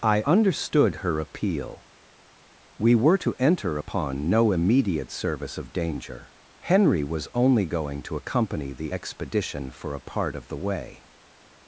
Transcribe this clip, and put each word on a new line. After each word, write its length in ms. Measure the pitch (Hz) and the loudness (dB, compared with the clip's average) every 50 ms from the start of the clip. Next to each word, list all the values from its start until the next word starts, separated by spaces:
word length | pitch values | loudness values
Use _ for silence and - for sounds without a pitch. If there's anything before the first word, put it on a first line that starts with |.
| - | 2
I 220 | 110 104 107 104 | 2 2 2 2
understood 760 | 143 165 214 220 196 160 - - - - 151 131 101 - - | 4 4 4 4 2 0 -2 -6 0 4 4 4 4 2 0
her 160 | - 90 80 78 | -2 0 0 0
appeal. 640 | 76 - - - - 101 82 71 64 57 53 - - - _ _ - - _ _ _ - _ _ _ _ - _ _ - _ - | -2 -6 -6 -4 -2 -2 -2 -2 -4 -6 -12 -16 -20 -20 _ _ -20 -20 _ _ _ -20 _ _ _ _ -20 _ _ -20 _ 2
We 160 | 107 117 120 | 4 4 6
were 240 | 110 113 151 190 190 | 6 6 4 4 4
to 160 | - 123 101 - | 0 -2 0 2
enter 380 | 123 147 180 - - 90 76 | 2 2 2 2 0 -2 -2
upon 520 | 73 - - - 95 80 69 67 69 73 | -2 -4 -2 -2 -2 -2 -2 -2 -2 0
no 240 | 82 104 113 117 110 | 2 4 4 4 4
immediate 580 | 95 85 85 95 120 135 117 104 85 76 65 - | 4 2 4 4 4 4 2 2 -2 -2 -4 -6
service 480 | - - - 87 78 67 71 69 - | -8 -4 -4 -4 -4 -4 -6 -8 -8
of 140 | 80 71 64 | -10 -10 -6
danger; 600 | - 90 82 82 76 67 - - 64 58 - - - - _ - - | -4 -2 -2 -2 -2 -4 -8 -10 -14 -14 -16 -20 -20 -20 _ -20 -20
Henry 440 | - - - 175 202 208 156 101 80 | -18 -2 2 4 4 6 4 4 2
was 280 | 71 73 82 80 76 - - | 0 -2 -2 -4 -6 -4 -2
only 300 | 123 123 135 131 113 95 | 2 4 4 4 4 2
going 380 | 80 85 82 78 71 71 71 | 0 -2 -4 -4 -4 -6 -6
to 160 | 71 - 80 | -6 -6 -8
accompany 560 | 73 - - - 127 113 - - 80 71 69 69 | -6 -6 -2 0 0 0 0 -2 -6 -6 -6 -6
the 200 | 67 80 73 | -6 -6 -6
expedition 800 | 90 90 - - - - 82 69 - 107 95 - - 73 69 65 | -6 -6 -8 -10 -10 -10 -10 -2 -2 -2 -2 -2 -6 -8 -8 -8
for 220 | - - - 78 | -10 -10 -8 -8
a 80 | 71 69 | -8 -8
part 340 | - - - 110 95 78 71 | -10 -8 -4 -4 -4 -2 -4
of 140 | 73 64 - | -8 -10 -8
the 80 | 78 | -8
way. 520 | 71 87 101 98 82 64 55 50 - - - _ _ _ _ _ _ - _ _ _ - | -6 -4 -4 -4 -4 -6 -10 -16 -20 -20 -20 _ _ _ _ _ _ -20 _ _ _ -20